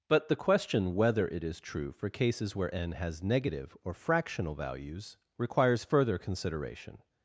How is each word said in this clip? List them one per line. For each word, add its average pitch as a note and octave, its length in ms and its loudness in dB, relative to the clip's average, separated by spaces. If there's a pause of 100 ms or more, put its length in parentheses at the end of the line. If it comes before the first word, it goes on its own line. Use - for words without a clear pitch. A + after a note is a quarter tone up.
But D#3 200 4
the D#3 80 4
question A2 600 2
whether G#2+ 320 4
it E2 160 -4
is E2 160 -4
true C#2+ 320 -6
for G2+ 180 -6
cases A#2 460 -2
where F#2 200 -2
n E2+ 200 -4
has E2 300 -4
negative G#2 600 -2
or F2+ 100 -6
fractional A#2 640 -2
values C#2+ 640 -8 (200)
requires B2 460 2
further B2 380 2
consideration. D#2 840 -6 (240)